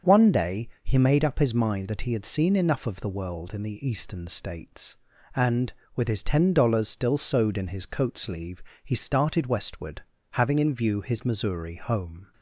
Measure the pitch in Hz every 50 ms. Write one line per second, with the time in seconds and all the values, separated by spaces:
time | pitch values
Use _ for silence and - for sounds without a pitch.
0 | - 180 190 214 226 214 151 110 85 90 92 107 117 - - _ _ - - 131
1 | 127 131 139 147 147 147 - - 147 127 110 120 117 110 104 98 95 98 107 -
2 | - 120 117 107 - - - - 156 180 196 196 175 165 147 - - 120 95 -
3 | - 104 92 98 95 90 87 85 85 90 104 101 104 107 104 - 139 135 113 -
4 | - - 98 90 85 85 - - - 95 87 82 - _ _ - - - - _
5 | _ _ _ _ - _ - 127 127 123 120 120 127 120 - _ _ _ - -
6 | 120 117 110 107 - - - 151 175 190 175 160 127 117 113 113 110 - - _
7 | - 120 143 143 - - - 127 110 107 95 101 95 87 90 95 - - - -
8 | 135 117 _ - - - 90 82 82 87 90 - - - - _ _ - 131 -
9 | - - - 135 147 151 - 170 139 123 123 101 - - - - 80 78 - -
10 | - _ _ _ _ _ - - 123 117 143 147 151 156 135 117 117 110 104 104
11 | - - 120 - - 120 113 104 - 104 92 85 82 85 85 - - - 117 104
12 | 90 82 82 82 98 - _ _